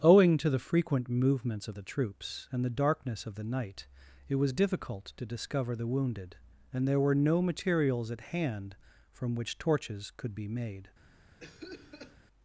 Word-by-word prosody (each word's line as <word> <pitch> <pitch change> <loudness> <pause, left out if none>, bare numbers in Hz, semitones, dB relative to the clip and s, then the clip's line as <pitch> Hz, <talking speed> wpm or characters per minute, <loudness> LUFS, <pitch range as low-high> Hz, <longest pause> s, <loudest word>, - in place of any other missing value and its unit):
Owing 175 -1 +10
to 155 +2 +2
the 135 - +2
frequent 140 -2 +1
movements 125 -3 +1
of 110 - -8
the 100 - -11
troops, 100 -1 -5
and 125 -1 0
the 125 - +1
darkness 135 -3 0
of 110 -3 -9
the 110 - -8
night, 110 - -5 0.4
it - - +1
was 135 -1 +2
difficult 185 - -1
to 125 - -6
discover 120 +2 -3
the 115 0 -4
wounded, 120 -8 -2 0.3
and 130 +1 0
there 140 0 +4
were 140 0 +4
no 155 +5 +4
materials 150 -9 +1
at 120 -1 -7
hand 110 - -4 0.3
from 120 -2 -4
which 120 -2 -4
torches 115 -11 -1
could 120 -4 -7
be 105 0 -7
made. 105 -4 -7
125 Hz, 165 wpm, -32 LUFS, 110-140 Hz, 0.4 s, Owing